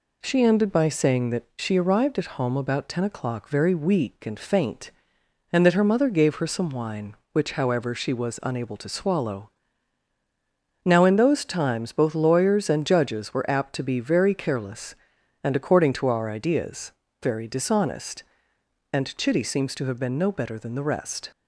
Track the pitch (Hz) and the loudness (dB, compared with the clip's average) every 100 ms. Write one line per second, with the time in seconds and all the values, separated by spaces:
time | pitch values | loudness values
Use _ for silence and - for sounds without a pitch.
0 | _ _ - 262 233 220 214 170 160 - | _ _ -2 2 4 4 4 2 2 2
1 | 139 127 120 117 _ - - 185 175 202 | 2 2 0 -4 _ -10 0 0 2 2
2 | 277 262 - - 123 135 135 139 - - | 2 -2 -6 -4 -2 -2 -2 -4 -2 -4
3 | 202 - 123 113 - 143 165 175 151 202 | -4 -4 -6 -6 -2 0 2 2 2 2
4 | 117 _ - 107 - 202 120 - - _ | 0 _ -10 -10 0 0 0 -6 -18 _
5 | _ _ _ _ _ 170 175 175 208 233 | _ _ _ _ _ 4 4 4 2 2
6 | 277 175 151 - 160 - 175 131 113 107 | 0 2 2 2 -6 -4 -4 -4 -6 -8
7 | 101 - _ 156 147 - 127 120 120 120 | -10 -14 _ -2 -2 -2 0 0 -2 -6
8 | - 120 120 - - 123 117 104 - - | -4 -2 -4 -4 -6 -6 -8 -10 -10 -6
9 | 202 175 117 98 104 _ _ _ _ _ | -2 -2 -2 -6 -12 _ _ _ _ _
10 | _ _ _ _ _ _ _ _ 180 175 | _ _ _ _ _ _ _ _ 4 6
11 | 185 196 254 294 - 185 139 117 117 - | 6 6 4 2 -2 -2 0 0 -4 0
12 | 156 160 160 175 190 208 - 151 147 185 | 0 2 4 4 4 2 0 -2 2 2
13 | 135 110 101 127 - 139 - - 135 123 | 2 -4 -6 -4 -2 -2 -2 -6 -4 -4
14 | 120 170 196 196 - 127 101 110 - - | 0 2 2 0 -2 -2 -4 -12 -16 -18
15 | _ _ _ _ 143 135 - 180 156 - | _ _ _ _ -2 -2 4 4 4 2
16 | 131 113 110 107 160 147 - - - _ | 0 0 -2 -4 -2 -2 -4 -10 -16 _
17 | _ _ 131 110 113 131 - 214 160 67 | _ _ -4 -4 -6 -6 0 2 0 -4
18 | - - - _ _ _ _ _ _ 139 | -12 -16 -18 _ _ _ _ _ _ -2
19 | 131 - 277 208 113 143 135 - 131 123 | -2 -4 -2 0 -2 -2 -2 -4 -6 -4
20 | 131 131 196 196 113 113 117 123 147 127 | -4 -2 -2 -2 -6 -8 -8 -4 -2 -4
21 | - - - _ | -6 -12 -12 _